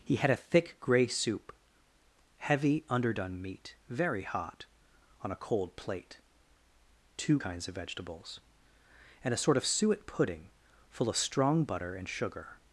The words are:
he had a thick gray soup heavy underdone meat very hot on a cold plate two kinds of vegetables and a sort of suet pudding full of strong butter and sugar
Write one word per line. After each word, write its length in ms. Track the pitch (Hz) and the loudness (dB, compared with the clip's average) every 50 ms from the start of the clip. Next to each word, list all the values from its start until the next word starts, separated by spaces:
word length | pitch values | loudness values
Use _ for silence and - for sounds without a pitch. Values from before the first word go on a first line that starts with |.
| _ | _
he 120 | - 139 | 0 0
had 160 | 107 - 135 | 2 4 2
a 40 | 123 | 2
thick 420 | - - - - 170 165 - - _ | 2 0 4 4 4 4 4 -16 _
gray 260 | - - 123 123 127 | 2 4 6 6 6
soup 500 | 117 - - - 120 104 - - - - _ _ _ _ _ _ _ _ _ _ _ _ _ _ _ _ | 4 2 -2 0 0 0 -2 -6 -14 -20 _ _ _ _ _ _ _ _ _ _ _ _ _ _ _ _
heavy 480 | _ - - 147 135 147 143 147 156 - - | _ 0 0 2 4 4 2 2 2 0 0
underdone 500 | 123 123 120 117 107 104 95 92 92 90 | 0 2 2 2 0 0 -2 -4 -6 -6
meat 340 | 92 95 95 - _ - - _ _ | -8 -8 -10 -12 _ -18 -20 _ _
very 360 | - 120 127 175 170 127 98 92 | -10 -4 -2 0 0 0 -2 -4
hot 420 | - - 95 85 82 - _ - _ _ _ _ _ _ _ _ _ - _ - | -4 -4 -4 -4 -4 -10 _ -20 _ _ _ _ _ _ _ _ _ -18 _ -8
on 80 | 101 92 | -8 -8
a 100 | - - | -8 -2
cold 320 | - 123 104 92 85 - | -2 0 0 0 -4 -8
plate 460 | - - - 98 90 - _ - - _ _ _ _ _ _ _ _ _ _ _ _ _ _ _ _ _ _ _ | -12 -8 -8 -8 -8 -10 _ -20 -20 _ _ _ _ _ _ _ _ _ _ _ _ _ _ _ _ _ _ _
two 240 | - - - 151 | -6 2 2 2
kinds 320 | 139 - 98 87 87 - | 2 2 -4 -8 -8 -10
of 80 | - 90 | -8 -8
vegetables 640 | 95 85 - - - 92 87 82 80 - - - - _ _ _ _ _ _ _ _ _ - - - - - - - - | -10 -10 -8 -10 -10 -10 -10 -12 -12 -14 -16 -16 -16 _ _ _ _ _ _ _ _ _ -20 -20 -20 -20 -20 -20 -6 -4
and 80 | 131 | -2
a 120 | 120 - - | -2 2 4
sort 140 | 160 143 | 4 4
of 80 | 131 - | 4 4
suet 420 | - - - 214 214 208 - - | 0 0 2 2 2 2 0 -4
pudding 420 | - - - 151 117 87 78 82 - _ _ _ _ _ - - _ | -10 0 0 0 0 0 -8 -12 -20 _ _ _ _ _ -20 -20 _
full 200 | - - 127 113 | -4 -2 -2 0
of 60 | 98 | 0
strong 480 | - - - - 139 135 139 156 165 151 | 0 -2 0 0 2 2 4 4 2 2
butter 300 | - 98 87 87 87 92 | 0 -2 -6 -6 -6 -8
and 160 | 92 92 - | -8 -8 -8
sugar 480 | - - 120 98 - 90 - - - - _ _ | -4 -4 -4 -4 -4 -8 -14 -14 -18 -20 _ _